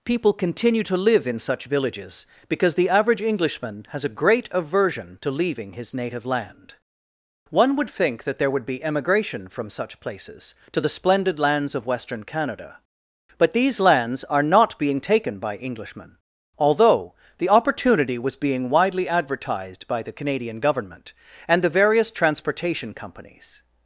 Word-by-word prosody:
People 235 -4 +2
continue 215 +4 +1
to 190 -3 -1
live 215 - +3
in 120 -2 -3
such 125 +3 -2
villages 115 -10 -3 0.2
because 180 -3 +2
the 180 +3 +2
average 215 +2 +3
Englishman 160 - -2
has 145 -1 -6
a 145 - -1
great 230 - +2
aversion 160 - -1
to - - -2
leaving 145 - -4
his 120 -2 -5
native 120 -1 -7
land. 125 -6 -6 0.8
One 270 +4 +4
would 295 +1 -2
think 115 - -2
that 140 -2 -5
there 140 -2 +2
would 135 -3 -3
be 130 -1 -7
emigration 155 - -1
from 105 +3 -9
such - - -6
places - - -8 0.2
to 160 - -1
the 150 - 0
splendid 185 -1 +1
lands 145 -1 +1
of 135 - -5
Western 125 -2 -4
Canada, 155 +5 -7 0.6
but 165 -1 +4
these 245 -1 +3
lands 130 -9 +4
are 145 -1 +1
not 205 +9 +4
being 140 -2 -1
taken 215 - +1
by 105 +1 -7
Englishmen, 120 -5 -11 0.4
although 155 +10 +4 0.2
the 180 - -1
opportunity 225 - +4
was 135 +3 -4
being 130 -3 -2
widely 185 0 +3
advertised 135 - -4
by 120 -2 -3
the - - -11
Canadian 130 -6 -5
Government 125 - -3 0.3
and 170 +2 +4
the 175 0 +1
various 215 +3 +5
transportation 155 - -1
companies. - - -11
150 Hz, 160 wpm, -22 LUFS, 125-190 Hz, 0.8 s, various